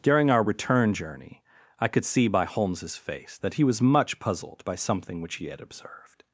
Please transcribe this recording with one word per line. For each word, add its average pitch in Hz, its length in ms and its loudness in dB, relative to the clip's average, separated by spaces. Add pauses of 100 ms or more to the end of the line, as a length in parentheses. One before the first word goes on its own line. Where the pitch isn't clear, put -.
During 147 300 6
our 117 100 6
return 107 540 2
journey, 76 480 -12 (360)
I 120 80 0
could - 180 0
see 123 220 2
by 95 180 2
Holmes's 90 520 -4
face - 400 -12
that - 180 -6
he 151 80 2
was 117 180 2
much 131 360 2
puzzled - 480 -6
by 90 120 -6
something 87 440 -4
which 82 160 -10
he 80 120 -12
had 71 120 -12
observed. - 640 -20 (100)